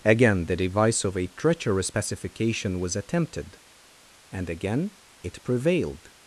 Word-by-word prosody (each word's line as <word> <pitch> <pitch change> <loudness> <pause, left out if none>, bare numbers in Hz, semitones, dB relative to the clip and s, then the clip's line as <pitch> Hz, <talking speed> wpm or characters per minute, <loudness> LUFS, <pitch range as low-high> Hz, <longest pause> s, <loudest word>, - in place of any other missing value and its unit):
Again 110 -5 +6
the 90 - +1
device 105 +5 +3
of 100 -1 -2
a 90 -1 -1
treacherous 110 - +1
pacification 110 -4 -2
was 90 -1 -2
attempted, 155 +11 -3 0.7
and 95 -2 -7
again 105 - -2 0.3
it - - -10
prevailed. 125 - 0
105 Hz, 125 wpm, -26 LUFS, 90-125 Hz, 0.7 s, Again